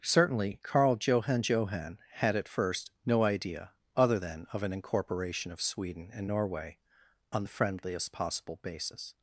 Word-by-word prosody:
Certainly 115 - +5
Carl 135 -4 +5
Johan 125 0 +3
Johan 100 -8 -1
had - - +2
at - - -1
first 90 +1 -1
no 115 -2 +5
idea 100 -6 -1 0.2
other 120 -4 +6
than 85 -3 -7
of 105 - -4
an 100 - -1
incorporation 90 -2 -3
of 85 - -10
Sweden 90 -3 -2
and 100 -4 -6
Norway 100 -6 -3 0.5
on 105 -2 -1
the 100 - -9
friendliest 90 -3 0
possible - - -2
basis. - - -5
100 Hz, 150 wpm, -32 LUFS, 90-115 Hz, 0.5 s, other